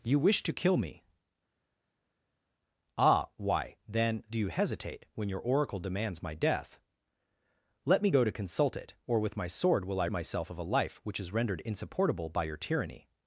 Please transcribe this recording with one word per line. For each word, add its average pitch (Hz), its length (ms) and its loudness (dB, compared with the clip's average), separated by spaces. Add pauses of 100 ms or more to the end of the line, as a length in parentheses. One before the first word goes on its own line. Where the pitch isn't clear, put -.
You 123 140 2
wish 160 260 4
to 151 100 -2
kill 180 240 2
me. 85 260 -4 (1900)
Ah, 117 300 6 (100)
why, 87 400 0 (100)
then, 113 420 0
do 113 80 -4
you 104 120 0
hesitate, 104 560 -4 (100)
when 104 140 -2
your 95 100 -2
Oracle 131 400 0
demands 95 420 -2
my 78 140 -6
death? 113 460 -2 (1040)
Let 196 180 4
me 202 80 4
go 135 160 6
to 107 80 0
consult 120 440 0
it, - 180 -12 (120)
or 117 120 2
with 107 180 0
my 92 100 -2
sword 113 380 2
will 95 160 -2
I 87 100 2
myself 87 400 -2
of 82 80 -8
a 85 100 -4
life 110 340 -2
which 104 160 -6
is 90 140 -8
rendered 107 280 -2
insupportable 101 680 -2
by 82 140 -2
your 78 140 -4
tyranny." 107 520 -4 (180)